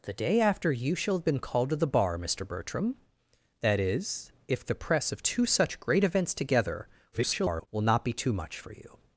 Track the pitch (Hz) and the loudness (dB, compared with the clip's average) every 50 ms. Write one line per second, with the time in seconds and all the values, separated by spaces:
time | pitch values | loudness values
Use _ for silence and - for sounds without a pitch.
0 | - - 98 - 110 127 202 233 220 208 - - - 170 139 117 123 139 175 - | -10 -10 -6 -2 0 2 2 4 4 2 2 2 0 0 0 0 0 -2 -2 0
1 | - 208 190 180 - 165 143 127 - - - 123 123 135 156 147 165 143 - 123 | 0 0 0 2 2 0 0 0 -2 0 0 0 2 2 2 0 0 2 4 4
2 | 101 90 85 87 87 85 - - 95 95 90 87 90 - - - 190 233 269 - | 4 4 0 -2 -2 -4 -4 -4 -4 -6 -6 -8 -6 -4 -4 -2 -2 -2 -2 -6
3 | _ _ _ _ _ _ _ _ _ _ _ _ - 107 104 101 95 92 101 139 | _ _ _ _ _ _ _ _ _ _ _ _ 2 2 4 4 2 2 0 0
4 | 208 - - - - - - _ _ - - - - - - - - - 165 147 | -2 -4 -8 -8 -10 -16 -20 _ _ -4 -4 -4 -2 -6 -6 -6 0 0 0 0
5 | - - 110 - - - - - 240 - - - 175 - - - - - 131 190 | 0 -2 -6 -2 -4 -2 0 2 2 2 4 2 2 0 -2 -10 -2 0 2 2
6 | 196 185 - 196 180 - - - 143 127 131 120 107 87 78 85 - - - - | 2 2 2 0 -2 -2 -4 -4 -2 2 2 2 2 2 -4 -6 -10 -14 -18 -20
7 | _ _ _ - 120 - - - 98 90 82 82 - _ - 107 107 113 113 120 | _ _ _ -2 -2 -2 0 0 0 0 0 -2 -6 _ -4 0 2 4 2 2
8 | - 123 120 - - 131 110 92 80 - - - - - - - - - - _ | 2 -2 -4 -2 -2 -2 -2 -2 -4 -8 -12 -14 -14 -14 -16 -16 -18 -20 -20 _
9 | _ _ _ | _ _ _